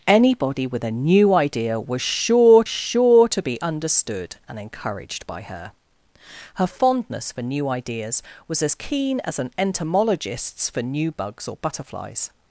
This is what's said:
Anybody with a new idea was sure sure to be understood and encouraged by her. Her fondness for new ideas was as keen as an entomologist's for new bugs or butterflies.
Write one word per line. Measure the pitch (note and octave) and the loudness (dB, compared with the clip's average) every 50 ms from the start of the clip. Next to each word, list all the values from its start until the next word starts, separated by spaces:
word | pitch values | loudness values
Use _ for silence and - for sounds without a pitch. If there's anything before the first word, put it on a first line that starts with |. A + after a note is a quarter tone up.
| _ | _
Anybody | - G3 A3 A#3+ C4 B3 _ C#3 C3 C#3 - C3 | 6 6 6 6 6 4 _ -2 -2 -2 -4 -4
with | B2+ B2+ A#2 A#2+ | -4 -4 -4 -4
a | A2+ | -4
new | A2 A#2 C3+ D#3 F3+ G3+ G#3 G3 F#3+ | -4 0 2 6 6 8 8 6 6
idea | F3 D3 C#3+ - A#2+ A2+ A2+ A2+ A2+ | 4 2 2 -2 -2 -2 -2 -2 -4
was | - - B2+ B2+ | -4 -4 -6 -4
sure | - - - - - - A#3 A#3+ A#3+ A#3 A3+ A3+ A3 | -4 -4 -4 -4 0 2 4 6 8 8 8 8 6
sure | - - - - - - A#3 B3 B3 A#3+ A#3 A#3 | 2 -6 -8 -8 -2 0 2 4 6 8 6 6
to | A3+ - G3+ | 6 2 -4
be | - C3+ A#2+ - | -4 -4 -6 -4
understood | - E3+ D#3+ D#3 D#3+ D#3 - - - - G#2+ F#2+ F2+ - - _ _ - | -4 -6 -4 -4 -4 -4 -4 -6 -6 -6 -8 -8 -8 -10 -14 _ _ -14
and | A2 G#2+ | -14 -12
encouraged | G2+ A2 - - - A#2 G2+ F#2+ G2 G#2 - - - | -12 -14 -14 -10 -8 -8 -8 -8 -10 -12 -12 -12 -10
by | - E2+ F2 | -12 -12 -12
her. | F#2+ - F#2 E2+ E2+ - _ _ _ _ _ _ _ _ _ _ - - - - - - _ | -12 -12 -14 -14 -14 -16 _ _ _ _ _ _ _ _ _ _ -20 -20 -20 -20 -20 -16 _
Her | - F#3 | -2 -2
fondness | F3+ - - C4 B3+ C4 B3+ G#3+ _ A2 A2 - - | -2 0 2 2 2 2 0 -4 _ -8 -8 -8 -10
for | - - | -8 -6
new | A#2+ B2 C3+ D3 C#3+ C#3 | -6 -4 -4 -2 -2 -2
ideas | B2+ B2+ B2 - A#2 A2+ G#2+ A2+ A2+ - - - - - _ - | -4 -4 -4 -6 -8 -6 -6 -6 -8 -8 -10 -14 -20 -20 _ -8
was | E3 - | -4 -2
as | D#3 D3 - | -2 -2 -4
keen | _ - - D4 C#4 C#4 C4+ C4 B3 - | _ -6 -4 -4 -2 -2 -2 -2 -4 -4
as | - - - | -6 -6 -6
an | E3+ - _ - | -6 -6 _ -4
entomologist's | G3 G3 F#3 - E3+ D#3 F3 F#3+ A3 A3+ G3 D#3 - F#2+ A#2 C3 - - - - - - | -2 -2 -2 -4 -4 0 0 0 2 2 0 -2 -2 -8 -8 -8 -10 -12 -8 -8 -8 -6
for | - C#3 | -4 -4
new | A#2+ B2+ C#3 D3 D#3 E3 | -4 -2 -2 -2 -2 -2
bugs | D3+ - G2 G#2 G#2 - - - | -4 -6 -8 -8 -8 -10 -10 -10
or | G#2 _ | -10 _
butterflies. | - - - - - - - F#2+ G2 G2+ G#2 - - - _ _ _ _ | -6 -8 -6 -8 -12 -12 -12 -12 -12 -10 -10 -10 -10 -10 _ _ _ _